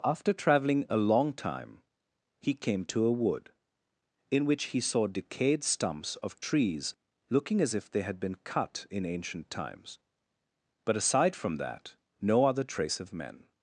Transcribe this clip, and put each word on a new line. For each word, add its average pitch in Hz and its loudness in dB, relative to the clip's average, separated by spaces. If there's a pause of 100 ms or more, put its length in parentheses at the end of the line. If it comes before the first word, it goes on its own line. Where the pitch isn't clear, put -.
After 165 0
traveling 143 2
a 110 2
long 110 4
time 64 -8 (580)
he 139 0
came 98 -2
to 113 0
a 117 4
wood, 110 0 (800)
in 139 2
which 143 0
he 127 4
saw 113 2
decayed 131 0
stumps - -2
of - -8
trees 98 0 (340)
looking 143 2
as 120 0
if - -6
they 104 0
had 95 -4
been 95 -4 (100)
cut - -4
in 95 -4
ancient 87 -8
times, - -12 (840)
but 107 2
aside 143 2
from 82 -4
that 65 -10 (240)
no 110 4
other 131 0
trace 85 -4
of 92 -12
men. 73 -12 (140)